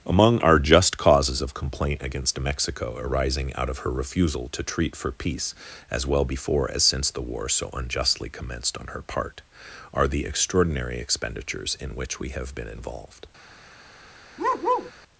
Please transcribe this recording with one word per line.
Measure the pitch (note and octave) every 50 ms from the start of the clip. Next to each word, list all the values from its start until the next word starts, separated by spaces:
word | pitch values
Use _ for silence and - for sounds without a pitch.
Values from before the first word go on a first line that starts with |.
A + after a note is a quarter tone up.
| _
Among | - F2 F#2 G#2+ A#2 A#2+ -
our | - E2 D#2+
just | D2+ C#2 D2 D#2+ E2+ F#2+ - -
causes | - - D#2+ D2 C#2+ C2+ C2+ C2+ B1+ -
of | B1+ -
complaint | - - C2+ - - - C#2+ C#2+ C2+
against | C2 A#1+ - C#2 B1+ - - C2+
Mexico | C2 C2+ C#2+ - - - - - - A#1+ A#1
arising | - B1 B1 B1+ C2+ C2+ C2+ C2+ C#2 C2 C2+ -
out | - B1+ B1+
of | C2 -
her | - -
refusal | B1+ B1+ C2 - - F2+ F2+ D#2+ - B1 A#1+ B1+
to | - - -
treat | - - - E2 - -
for | - - B1+
peace, | B1+ - - - C2+ - - - - - - - - - - -
as | - A#1+ B1+
well | C2+ C#2+ C#2+ C#2
before | B1+ - - - - - C#2+ C2 -
as | - - -
since | - - C2 C2 -
the | - C2+
war | B1 A#1 A#1+ A1 G1+
so | C2+ - - - -
unjustly | - C2+ B1+ A#1+ - C2 A#1 - - - A1+ A#1
commenced | - - - B1 A#1 A1+ A1 - - -
on | A#1+
her | - - A#1+ -
part, | - - C2+ - - - - - _ _ - - - - - - - -
are | C2 C#2
the | C#2 C#2 C#2+ -
extraordinary | - D#2+ - - - - F#2 F2 E2+ D2+ C2 B1 A#1+ B1
expenditures | A#1+ B1 - - - - A1+ - - - - - G1+ G1+ - -
in | - - B1+
which | G#1+ B1 C2 - - -
we | - B1+
have | - C2 B1+ B1+ -
been | - A1+
involved. | A1 G#1+ A1 A#1 A#1 A#1 A1+ - - - - - - _ - - - - - - - - - - - - - - - - - - - - - - B4 - B3+ D4+ A4 B4+ - - - - - - _ _